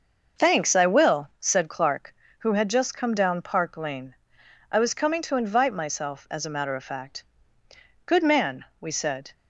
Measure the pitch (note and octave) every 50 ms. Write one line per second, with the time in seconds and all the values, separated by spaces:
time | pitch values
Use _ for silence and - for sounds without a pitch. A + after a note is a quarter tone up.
0 | _ _ _ _ _ _ _ _ D#4 E4+ F4+ A3+ - - F#3 F#3 F3+ F3+ F#3+ C4+
1 | D#4+ A#3+ E3 D3 D3 - _ _ - - - F#3 E3 D#3+ - - E3+ D3 C#3 -
2 | _ - _ _ _ _ _ _ - A3+ G3+ G#3 A3 F#3+ G#3 B3+ C4 - - -
3 | B3+ A#3 A3+ G3 G3 F#3 F3+ F3 - - - F#3+ F3 E3+ - E3 D#3 D3+ C#3 C3
4 | C3 C3 - _ _ _ _ _ - - - _ _ _ - G#3+ A#3 A3+ - -
5 | D4+ D4+ D#4+ E4+ D#4+ - C#4+ B3+ A#3 G3+ G3+ A#3+ C4+ C#4 G3+ F3+ D#3 D3 - -
6 | D3+ C#3+ C#3 - - _ - D#3 D3 D#3+ D3 C#3+ C#3+ C#3 C3+ C3 - - C#3 C3
7 | C3 C#3 _ - _ _ _ _ _ _ _ _ _ _ - - _ _ _ _
8 | _ - E4 F4+ E4 D4 D4+ C#4 F#3+ C#3 C3 C3 - _ _ _ - E3 D3 -
9 | - D3+ C3+ C3 C#3+ - - _ _